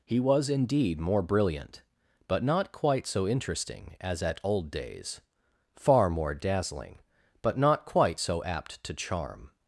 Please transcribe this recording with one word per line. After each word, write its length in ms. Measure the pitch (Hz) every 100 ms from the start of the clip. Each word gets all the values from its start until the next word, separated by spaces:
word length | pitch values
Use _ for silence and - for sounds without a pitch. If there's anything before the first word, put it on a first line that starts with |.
He 140 | _ 120
was 300 | 127 143 139
indeed 500 | 139 123 143 110 78
more 220 | 82 104
brilliant, 600 | 87 101 98 73 - - _ _ _ _ -
but 160 | 95
not 280 | 127 175 196
quite 360 | - 151 135 -
so 200 | 101 95
interesting 680 | 127 - 85 - - - -
as 220 | 92 85
at 180 | 87 -
old 280 | 98 104 78
days; 500 | 73 - 50 - - _ _ _ _ _
far 340 | - - 131 95
more 240 | 80 78
dazzling, 680 | 73 98 95 87 73 - - _ _ _ _
but 160 | 113 120
not 280 | 143 147
quite 360 | - 185 113 -
so 240 | - 85
apt 400 | 90 80 - -
to 100 | -
charm. 580 | 82 - 90 67 50 - _